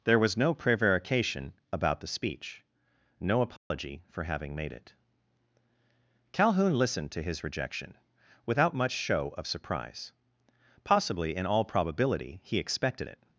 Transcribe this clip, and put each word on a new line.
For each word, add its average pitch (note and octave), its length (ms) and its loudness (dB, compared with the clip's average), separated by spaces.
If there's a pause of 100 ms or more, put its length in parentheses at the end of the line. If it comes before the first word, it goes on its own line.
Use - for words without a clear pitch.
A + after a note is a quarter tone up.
There A2+ 160 6
was A2 180 4
no D3 180 2
prevarication G#2 960 2 (180)
about D#2 300 0
the - 60 -10
speech - 560 -8 (600)
no G#2+ 200 2
apology D2+ 640 -6
for F2 140 -6
having D2+ 320 -4
made D2+ 180 -4
it. - 220 -20 (1400)
Calhoun G3 420 4
listened A#2+ 380 0
to E2+ 100 -4
his E2 220 -4
rejection, - 500 -6 (540)
without D3 260 2
much B2+ 180 0
show D2 460 -2
of D#2 100 -10
surprise. - 680 -8 (680)
Possibly E2+ 520 0
in F#2 80 -2
all G#2 220 2
probability E2 760 -2
he G#2 160 -2
expected - 480 -4
it. - 200 -16 (140)